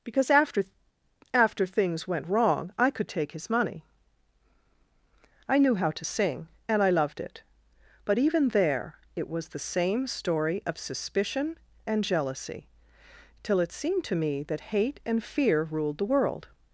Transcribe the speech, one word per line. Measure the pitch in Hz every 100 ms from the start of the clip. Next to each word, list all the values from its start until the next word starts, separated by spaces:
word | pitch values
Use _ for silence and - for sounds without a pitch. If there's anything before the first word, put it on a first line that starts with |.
"Because | - 262 262
after | 285 302 208 190 _ _ _ _ _ _
after | 254 220 -
things | 185 214 185 160 -
went | 165 160
wrong, | 208 220 139 170 -
I | 254
could | - 196
take | 180 147
his | 160 -
money. | 233 208 160 _ _ _ _ _ _ _ _ _ _ _ _ _ _ _ _ -
I | 277
knew | 277
how | 202 170
to | -
sing, | - - 190 131 160 _ -
and | 214
I | 196
loved | 175 147 -
it; | - - _ _ _ _ - _ -
but | 208
even | 294 330 269
there | 214 165 131 - - _ -
it | -
was | 165 -
the | 147
same | - 185 175 226 262
story | - 190 160 156 190 -
of | 160
suspicion | - 131 - 196 202 269 302 330 _ - -
and | 214
jealousy, | 208 175 135 131 - - - _ _ - - - - -
till | - 190
it | 170
seemed | - 302 392 -
to | 170
me | 156 143
that | 151 151 -
hate | 208 233 - -
and | 226
fear | - - 262 156
ruled | 160 156 151 147
the | 202
world. | 277 180 - - _ _